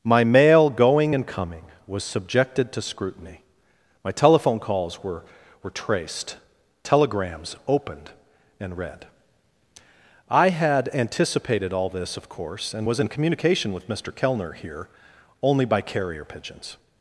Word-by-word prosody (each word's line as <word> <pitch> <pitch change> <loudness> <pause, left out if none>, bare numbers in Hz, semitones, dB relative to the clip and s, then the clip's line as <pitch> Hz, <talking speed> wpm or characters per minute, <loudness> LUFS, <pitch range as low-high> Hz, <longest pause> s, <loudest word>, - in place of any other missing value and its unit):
My 115 +1 +5
mail 150 +6 +8
going 140 +5 +4
and 130 -4 -1
coming, 85 -3 -8 0.2
was 100 +1 -7
subjected 130 +6 -1
to 110 - -6
scrutiny; 95 -3 -9 0.6
my - - -5
telephone 145 -6 +5
calls 95 -6 -5
were - - -8 0.4
were - - -11
traced; - - -5 0.5
telegrams 95 - 0
opened 135 - -3 0.5
and 90 -2 -10
read. 90 -3 -11 1.2
I 185 - +6
had 150 -7 +1
anticipated 110 - -1
all 95 0 -2
this, 90 -1 -7
of - - -14
course, - - -8
and 110 +1 -6
was 115 +1 -1
in - - +1
communication 155 - 0
with 90 0 -12
Mister 105 -4 -7
Kellner 115 -11 -2
here - - -13 0.5
only 135 0 +3
by 110 -4 +1
carrier 85 -7 -7
pigeons." - - -14
115 Hz, 135 wpm, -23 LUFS, 95-140 Hz, 1.2 s, mail